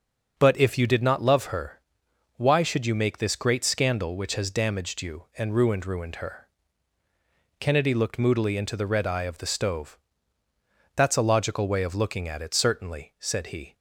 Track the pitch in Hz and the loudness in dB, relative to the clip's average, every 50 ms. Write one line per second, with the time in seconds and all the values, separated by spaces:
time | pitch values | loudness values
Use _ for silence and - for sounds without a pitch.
0 | _ _ _ _ _ _ _ _ 139 135 131 - 139 120 - 131 123 113 127 113 | _ _ _ _ _ _ _ _ 6 6 6 6 2 2 4 0 2 4 4 2
1 | 117 127 135 - 117 123 143 135 - - - 87 73 - - _ _ _ _ _ | 4 2 0 2 4 4 4 4 2 -4 -6 -6 -6 -8 -14 _ _ _ _ _
2 | _ _ _ _ _ _ _ - 120 127 147 170 165 - - 147 120 117 113 107 | _ _ _ _ _ _ _ 0 4 4 4 4 2 0 -2 -2 -2 0 0 0
3 | 107 107 - - 117 104 - - - 123 120 127 - - - - 135 131 123 107 | 0 -2 0 -2 -4 -4 -4 0 0 0 0 2 0 -4 0 0 0 0 2 0
4 | 92 82 90 95 98 - - - 98 95 98 117 110 110 104 98 90 - - - | -2 -4 -4 -6 -6 -4 -4 -4 -4 -2 -2 0 0 0 -2 -4 -6 -6 -8 -8
5 | - 85 78 76 - _ _ - 113 107 104 117 123 117 104 95 90 95 95 87 | -8 -8 -10 -12 -14 _ _ -6 -4 0 2 2 2 2 2 -2 -2 -4 -6 -6
6 | 85 85 78 - - - - - _ _ _ _ _ _ _ _ _ _ _ _ | -6 -8 -10 -10 -10 -10 -10 -14 _ _ _ _ _ _ _ _ _ _ _ _
7 | _ _ _ _ _ _ _ _ _ _ _ _ - 143 147 147 139 139 123 113 | _ _ _ _ _ _ _ _ _ _ _ _ -2 0 0 2 2 2 2 2
8 | 113 - - - 120 123 123 117 110 104 101 101 104 - - 101 104 98 110 107 | 0 0 0 0 2 2 4 2 2 0 -2 -2 -4 -4 -4 -4 -2 0 0 0
9 | 95 90 90 90 90 90 85 - - - - - 113 101 87 78 76 - - _ | 0 0 -2 -2 -4 -6 -6 -8 -8 -6 -4 -2 -2 -2 -2 -4 -8 -12 -18 _
10 | _ _ _ _ _ _ _ _ _ _ _ _ _ _ _ _ _ _ _ - | _ _ _ _ _ _ _ _ _ _ _ _ _ _ _ _ _ _ _ 0
11 | 139 135 - 135 113 110 110 110 104 - - - 104 95 101 95 92 87 90 101 | 2 2 2 2 4 4 4 4 2 0 -2 -2 -2 0 0 0 0 -2 0 -2
12 | 110 - - 98 87 80 78 76 82 78 - - - 120 110 - 95 87 82 73 | -2 -2 -2 -8 -6 -6 -8 -8 -8 -2 -2 2 2 2 0 -2 -8 -10 -10 -12
13 | 73 _ _ _ - - - 98 82 - - 82 69 - _ _ | -14 _ _ _ -8 -6 -6 -4 -6 -8 -12 -12 -12 -14 _ _